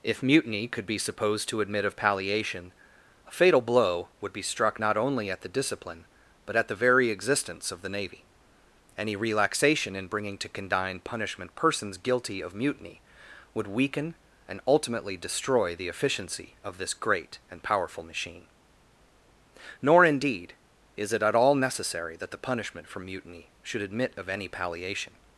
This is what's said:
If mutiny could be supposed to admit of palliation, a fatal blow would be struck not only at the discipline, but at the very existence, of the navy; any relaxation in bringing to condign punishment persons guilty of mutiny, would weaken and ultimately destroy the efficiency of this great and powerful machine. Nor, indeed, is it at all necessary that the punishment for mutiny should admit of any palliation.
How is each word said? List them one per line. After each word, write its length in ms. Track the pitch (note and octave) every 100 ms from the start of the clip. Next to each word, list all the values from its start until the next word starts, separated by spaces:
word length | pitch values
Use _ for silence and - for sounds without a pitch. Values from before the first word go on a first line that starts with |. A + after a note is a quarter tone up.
If 200 | - A2+
mutiny 440 | C3 D#3 A#2 G#2 A#2
could 200 | - G2
be 100 | G#2
supposed 500 | - - G#2+ G#2+ -
to 120 | A2
admit 240 | G2 G#2
of 100 | G2+
palliation, 760 | - G#2 G2 F#2+ G#2+ A2 F#2 F2+ _ - - _ _ -
a 40 |
fatal 300 | - F3+ D3
blow 480 | A#2 B2 G2+ F2 - _
would 140 | G2
be 80 | G#2
struck 400 | - - A2 -
not 180 | G#2+ G#2+
only 320 | B2+ C3 G2+
at 120 | F#2
the 80 | F#2+
discipline, 580 | B2+ C3+ G2 - E2+ - _ _ _
but 100 | -
at 140 | A2 A2
the 60 |
very 360 | F#2+ B2 B2+ B2
existence, 600 | G2 G#2+ C#3 - E2+ -
of 80 | F2
the 100 | F#2+
navy; 340 | G2 F#2+ - _ _ _ _ _ _ _ -
any 200 | G#2+ G2+
relaxation 800 | A2+ G#2+ G2+ - D3 D3+ G#2 F#2+
in 100 | F#2+
bringing 300 | G#2 G#2 G2
to 100 | -
condign 540 | - G2 F#2+ F#2 F#2
punishment 520 | - A#2 G2+ - F2+ -
persons 400 | D#3+ - G#2 F2+
guilty 420 | B2 B2 - G2
of 160 | E2+
mutiny, 460 | G2 C#3+ - F2 - _ - - - -
would 140 | A2 G2+
weaken 480 | G#2 C3+ - D#3 E3 _ _ -
and 140 | F#2+ -
ultimately 480 | D3 B2 A#2 G2+ F#2
destroy 580 | F2+ - - B2+ F2+
the 140 | F2 F2+
efficiency 680 | - C#3 - F2+ - F2+ _
of 140 | G2+ F#2
this 160 | F#2
great 460 | - A2 F#2+ - - _
and 100 | F2
powerful 440 | - G#2 E2+ -
machine. 420 | E2 E2 E2+ F2 - _ _ _ _ _ _ _ _ _ _ - - -
Nor, 240 | C3+ E3+
indeed, 500 | E3+ C#3+ C#3 G2 F2 - _ _ _
is 160 | - G#2
it 120 | A2
at 120 | G#2+
all 200 | A2+ C3
necessary 600 | C#3+ C3 - - E2+ E2+
that 160 | E2 F#2+
the 140 | F#2
punishment 420 | - B2 G2+ E2+ D#2+
for 140 | G2
mutiny 500 | F#2 F#2+ F2+ E2+ E2 _
should 200 | - A2+
admit 320 | G2+ G#2+ B2+
of 140 | - F#2
any 180 | F#2+ F2+
palliation. 720 | - F2+ E2+ F2+ G2+ - - _